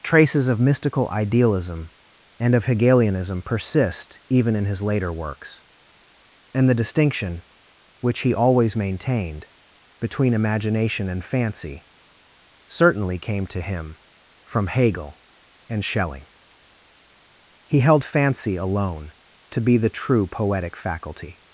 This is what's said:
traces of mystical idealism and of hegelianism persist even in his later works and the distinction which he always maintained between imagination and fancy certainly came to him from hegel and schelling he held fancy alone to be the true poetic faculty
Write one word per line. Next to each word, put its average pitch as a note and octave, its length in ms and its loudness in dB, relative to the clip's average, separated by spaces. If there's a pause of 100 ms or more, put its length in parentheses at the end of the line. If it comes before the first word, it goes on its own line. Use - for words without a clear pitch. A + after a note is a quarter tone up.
traces D3 460 4
of A#2 100 2
mystical C3+ 500 2
idealism G2+ 800 0 (480)
and A#2+ 160 2
of A#2 100 0
hegelianism G#2 800 2
persist - 760 -2 (100)
even A#2 260 2
in G#2 100 -2
his G2 160 -4
later G2+ 320 -2
works D#2+ 500 -10 (920)
and C3 120 4
the B2+ 80 4
distinction A2+ 680 0 (560)
which B2 220 -2
he B2 120 2
always A#2 420 2
maintained F#2+ 680 -4 (540)
between B2 340 0
imagination A2 760 0
and F#2 160 -4
fancy G2+ 600 -4 (800)
certainly G2 540 0
came G2 260 -4
to F2+ 160 -8
him E2 380 -8 (480)
from G2+ 220 -2
hegel F2+ 520 -2 (480)
and G#2+ 160 -4
schelling D2+ 440 -4 (1400)
he D3 120 4
held D3 220 6
fancy C#3 540 0
alone F#2 560 -2 (380)
to - 100 -2
be B2 160 4
the A2 140 2
true A2+ 360 0
poetic G2 520 -4
faculty D#2 640 -10 (120)